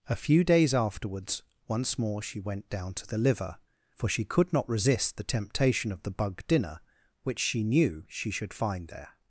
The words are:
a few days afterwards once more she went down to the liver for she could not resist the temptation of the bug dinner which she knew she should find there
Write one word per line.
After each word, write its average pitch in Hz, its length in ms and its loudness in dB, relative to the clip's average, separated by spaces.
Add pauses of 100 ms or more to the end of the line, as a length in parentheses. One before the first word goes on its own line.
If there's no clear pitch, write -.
a 127 60 0
few 160 280 4
days 165 300 6
afterwards 101 680 -2 (240)
once 117 300 -2
more 107 240 -2
she - 180 -8
went 98 300 -6
down 92 260 -6
to - 120 -10
the 110 100 -4
liver 110 420 0 (360)
for 110 140 -2
she 113 160 -2
could - 260 2
not 143 160 2
resist 113 500 0
the 107 60 -8
temptation 120 680 0
of - 120 -8
the 101 80 -4
bug 98 360 -4
dinner 90 340 0 (420)
which 123 160 -4
she - 240 -2
knew 110 440 2
she - 240 -6
should 98 220 -8
find 95 340 -4
there - 260 -14 (160)